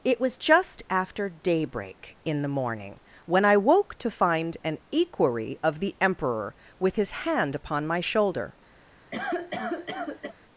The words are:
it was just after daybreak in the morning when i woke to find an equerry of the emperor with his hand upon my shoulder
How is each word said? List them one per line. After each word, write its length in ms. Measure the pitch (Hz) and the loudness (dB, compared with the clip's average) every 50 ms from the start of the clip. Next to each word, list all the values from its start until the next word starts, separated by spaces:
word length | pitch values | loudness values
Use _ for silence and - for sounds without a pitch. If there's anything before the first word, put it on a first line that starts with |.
| _ | _
it 180 | 254 254 - | 2 2 2
was 180 | 254 254 - | 2 -2 -2
just 440 | - - - 311 349 370 - - - - - | 0 4 6 6 6 6 0 -6 -10 -6 -2
after 400 | 190 185 185 - - - 202 196 | -2 -2 -2 -2 -4 -6 -6 -6
daybreak 880 | 170 151 - 185 170 160 156 139 - 113 98 95 - _ - - - _ _ | -6 -2 0 2 2 2 0 -2 -4 -8 -8 -8 -14 _ -20 -20 -20 _ _
in 180 | 160 151 147 | -2 -2 -2
the 140 | 143 143 143 | -2 -2 -2
morning 460 | 139 131 120 113 107 101 98 101 - _ - - - - | -2 -2 -2 -4 -6 -10 -14 -16 -18 _ -20 -20 -20 -4
when 180 | - 170 185 202 | 2 2 4 6
i 140 | 202 208 | 6 6
woke 380 | 202 196 240 330 403 - _ - | 6 6 6 4 4 4 _ -8
to 140 | _ - 233 | _ -6 -6
find 480 | - - 202 175 165 160 160 165 160 - - | 0 2 2 2 2 0 -2 -4 -8 -4 -4
an 160 | 160 156 - _ _ - | -4 -4 -4 _ _ 0
equerry 680 | 302 349 339 - - 180 135 117 117 110 117 135 - | 0 0 0 2 2 2 2 2 -2 -4 -6 -6 0
of 200 | - 160 151 156 | -2 -2 0 0
the 160 | 190 202 - _ | -6 -6 0 _
emperor 560 | 180 190 185 - 156 131 117 110 101 101 - - - - - _ | 0 0 2 0 -2 -2 -2 -2 -4 -6 -10 -14 -20 -20 -8 _
with 160 | 180 190 - | -2 0 0
his 160 | - 202 - - - - | 0 -2 -2 -2 -4 -4
hand 260 | 320 320 262 170 139 139 | -2 0 0 0 0 -2
upon 320 | 143 - - 156 147 151 | -6 -6 -4 -4 -4 -2
my 140 | 156 170 202 | -2 -2 -2
shoulder 560 | - - - 220 208 196 160 131 98 - - _ - - - - _ _ - - - - - - 392 392 349 349 - - - - 220 220 330 - - - 740 762 698 - - - - - - - - _ _ | -2 0 2 2 2 2 0 -2 -6 -6 -10 _ -20 -20 -20 -20 _ _ -20 -20 -20 -16 -14 -10 -6 -4 -6 -6 -6 -8 -8 -8 -6 -6 -6 -6 -8 -10 -10 -8 -8 -10 -10 -12 -14 -16 -16 -18 -20 _ _